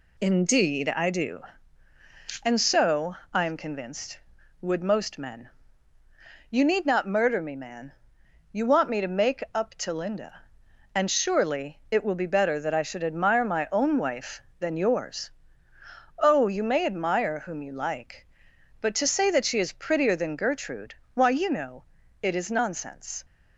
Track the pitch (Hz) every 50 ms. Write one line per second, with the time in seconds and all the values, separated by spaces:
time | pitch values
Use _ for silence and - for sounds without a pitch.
0 | _ _ _ - 208 190 190 180 180 170 240 262 202 151 143 139 143 151 156 165
1 | 170 185 185 185 156 104 87 - - - - - - - - - - _ _ _
2 | - - - - - - - - - 240 240 220 - - 359 349 247 170 156 147
3 | 156 175 180 - - _ - 190 175 165 160 160 - 156 147 139 123 117 151 -
4 | - - - - - - - - - _ _ _ - 180 180 175 175 190 208 220
5 | - - - - 139 127 117 117 123 - - - - - _ _ _ _ _ -
6 | - - - _ - - - - - _ 220 247 285 302 370 392 311 285 247 214
7 | - 196 190 214 233 254 233 190 160 151 139 135 131 120 120 120 127 139 - _
8 | - - _ _ - _ _ - _ _ - 208 226 233 277 330 311 240 233 214
9 | 190 180 185 190 208 240 269 - - - - 220 220 - - - - 185 165 160
10 | 165 202 220 160 104 80 - - - - - - - - - _ - _ _ 190
11 | 190 185 - - - 370 370 320 208 156 147 139 139 147 151 - - - 220 214
12 | 190 214 185 175 185 170 180 196 202 175 151 151 147 156 151 160 151 - - 185
13 | 165 165 156 170 180 196 226 240 247 214 175 160 151 - 190 202 262 311 311 254
14 | 156 131 123 123 - - - - _ - - _ 175 170 160 160 180 226 247 180
15 | 113 - - - - - - - - - - _ _ _ - - - - - -
16 | - - - - - 302 302 294 247 196 196 196 214 220 247 311 359 302 196 170
17 | 165 165 180 233 240 165 151 151 - - 165 151 143 139 135 135 139 165 156 123
18 | 117 _ - - - - - _ - - _ _ - _ - - - 220 214 -
19 | 285 269 - - 392 403 359 285 - - - 220 185 156 - - - - 311 285
20 | 285 233 185 160 175 156 156 147 190 240 285 - - - 131 104 101 117 - -
21 | _ _ - 247 254 247 262 285 381 392 277 170 139 127 127 135 - _ - -
22 | - - _ _ - 190 170 180 180 202 226 226 247 208 170 - - - - -
23 | - - - - - _ _ _ _ _ _